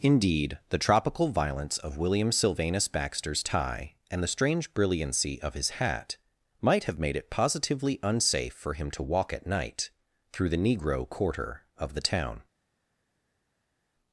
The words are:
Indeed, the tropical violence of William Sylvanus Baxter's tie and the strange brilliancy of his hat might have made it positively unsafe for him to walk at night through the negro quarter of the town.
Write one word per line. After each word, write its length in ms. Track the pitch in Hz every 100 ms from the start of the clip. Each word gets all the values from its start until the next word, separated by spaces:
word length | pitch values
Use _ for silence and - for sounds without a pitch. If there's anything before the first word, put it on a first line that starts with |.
Indeed, 540 | 139 143 95 78 71 - _
the 100 | 87
tropical 480 | - 107 - - 165
violence 500 | 95 73 69 73 -
of 220 | 76 71
William 320 | 87 101 110
Sylvanus 560 | 113 107 82 82 95 -
Baxter's 560 | 76 71 - 78 73
tie 500 | - 92 67 57 - _ _
and 140 | 90
the 100 | 87
strange 400 | - 135 170 156
brilliancy 640 | - 98 87 73 - 73 69
of 100 | 76
his 280 | 73 - -
hat 360 | 123 117 - - _ _ _ _
might 260 | - 202
have 140 | - 80
made 160 | 76
it 140 | 69 -
positively 720 | - 131 156 - 139 139 135
unsafe 520 | 101 113 - 71 62
for 200 | - 76
him 160 | 73 73
to 120 | -
walk 280 | 69 87 92
at 160 | - 82
night 440 | 95 62 - - _ _ _ _
through 160 | - 92
the 280 | 82 104 117
negro 300 | 76 67 64
quarter 540 | - 95 - 57 - _ -
of 160 | 73
the 80 | 73
town. 400 | - 95 67 55 - _ _ _ _ _ _ _ _ _ _ _ _ _ _ _ _